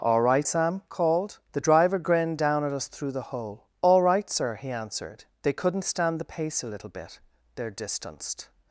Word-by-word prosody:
"All 115 0 +4
right, 130 +4 +4
Sam?" 165 +6 +1
called. 175 +3 0
The 145 - -2
driver 165 +6 +6
grinned 165 -2 +1
down 150 -1 +2
at 145 - -1
us 140 -2 -3
through 140 -2 -7
the 135 0 -7
hole. 110 -4 -8 0.2
"All 180 0 +7
right, 185 +3 +3
sir," 115 - -1
he 130 +5 -9
answered. 110 -4 -7 0.2
"They 145 - +1
couldn't 185 +3 -1
stand 165 -2 0
the - - -5
pace 155 -4 -4
a - - -7
little 105 -3 -10
bit. - - -13 0.4
They're 115 - -6
distanced." 100 - -7
155 Hz, 195 wpm, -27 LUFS, 125-175 Hz, 0.4 s, All